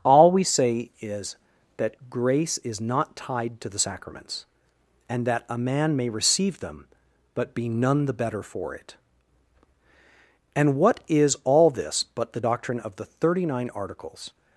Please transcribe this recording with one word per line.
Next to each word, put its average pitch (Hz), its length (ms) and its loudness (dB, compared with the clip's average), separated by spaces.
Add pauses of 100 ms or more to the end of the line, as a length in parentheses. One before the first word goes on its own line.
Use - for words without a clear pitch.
All 147 280 8
we 190 120 2
say 120 560 0
is, 104 360 -10 (420)
that 117 320 -6
grace 127 500 0
is 110 200 -8
not 113 360 -2
tied 117 460 -6
to 110 80 -10
the 101 100 -8
Sacraments, - 680 -8 (640)
and 123 160 -2
that 120 240 -2
a 120 80 -4
man 139 380 0
may 123 140 -2
receive 147 500 -2
them, 76 260 -14 (480)
but 120 220 -6
be 120 120 -2
none 127 380 2
the 135 80 -4
better 107 300 -6
for 78 320 -10
it. - 200 -20 (1600)
And 143 200 2
what 185 320 2
is 147 360 2
all 156 260 6
this 90 340 -4
but - 300 -8
the 117 80 -6
doctrine 117 420 -4
of 107 160 -12
the 107 80 -12
Thirty 175 420 -2
nine 123 280 -4
Articles - 580 -12 (240)